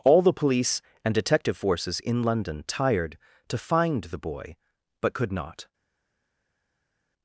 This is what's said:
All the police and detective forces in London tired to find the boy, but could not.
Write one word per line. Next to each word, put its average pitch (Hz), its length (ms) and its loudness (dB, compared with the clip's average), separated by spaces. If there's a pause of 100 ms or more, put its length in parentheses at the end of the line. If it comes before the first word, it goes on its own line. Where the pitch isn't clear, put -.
All 156 180 8
the 180 120 4
police 127 480 0 (240)
and 113 80 2
detective 110 440 0
forces 90 420 -2
in 120 240 -2
London 95 440 -2
tired 92 500 -2 (320)
to - 80 -4
find 165 480 0
the 85 120 -8
boy, 76 380 -10 (460)
but 107 120 -2
could 113 180 -4
not. 80 360 -8 (1600)